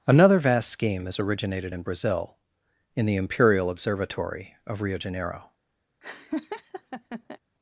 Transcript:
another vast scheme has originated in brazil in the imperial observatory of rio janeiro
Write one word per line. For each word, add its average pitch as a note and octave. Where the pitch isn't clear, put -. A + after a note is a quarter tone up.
another F3+
vast B2
scheme F#2+
has F2+
originated F#2+
in F2
brazil F2+
in A#2
the G#2
imperial F#2+
observatory F#2
of G#2
rio G2
janeiro F2+